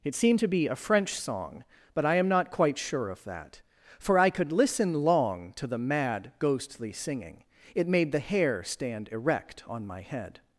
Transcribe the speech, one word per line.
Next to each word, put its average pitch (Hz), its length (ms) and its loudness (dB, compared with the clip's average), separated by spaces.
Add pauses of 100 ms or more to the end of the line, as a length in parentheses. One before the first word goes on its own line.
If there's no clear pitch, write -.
It 143 120 -6
seemed 233 240 4
to 226 80 2
be 170 200 0
a 127 80 -2
French 208 380 0
song, 92 500 -8 (300)
but 151 120 0
I 160 100 2
am 185 120 2
not 185 240 2
quite 151 260 2
sure 123 320 -4
of 90 140 -12
that, 85 380 -12 (360)
for 190 200 2
I 185 120 6
could 165 220 -2
listen 202 420 2
long 127 640 2
to 135 120 -8
the 117 100 -4
mad, 127 640 -2
ghostly 123 520 -2
singing, 110 520 -8 (300)
it 175 140 0
made 175 240 4
the 147 80 2
hair 139 440 0
stand 113 480 -6
erect 120 560 -4
on 113 180 -8
my 92 160 -10
head. 101 380 -10 (180)